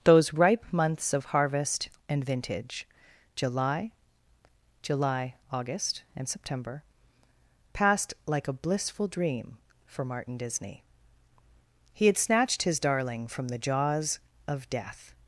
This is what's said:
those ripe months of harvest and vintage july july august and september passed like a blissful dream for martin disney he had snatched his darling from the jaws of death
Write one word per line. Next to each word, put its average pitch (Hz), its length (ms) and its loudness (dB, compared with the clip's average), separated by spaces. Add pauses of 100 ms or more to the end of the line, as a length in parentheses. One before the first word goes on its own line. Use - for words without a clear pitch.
those 160 300 8
ripe 180 380 4
months 160 420 0
of 139 120 -2
harvest 143 640 0 (200)
and 143 160 0
vintage 123 640 -6 (480)
july 135 560 -2 (920)
july 131 520 -2 (180)
august 127 520 -6 (120)
and 131 140 -6
september 127 540 -8 (920)
passed 202 400 2 (120)
like 151 220 -2
a 139 60 -4
blissful 190 560 -2
dream 143 480 -4 (280)
for - 200 -6
martin 123 320 -6
disney 120 480 -8 (1080)
he - 120 2
had 202 120 6
snatched - 460 2
his 165 160 0
darling 127 480 0
from 127 220 -6
the 120 80 -4
jaws 147 600 0 (280)
of 139 220 -6
death - 440 -8 (140)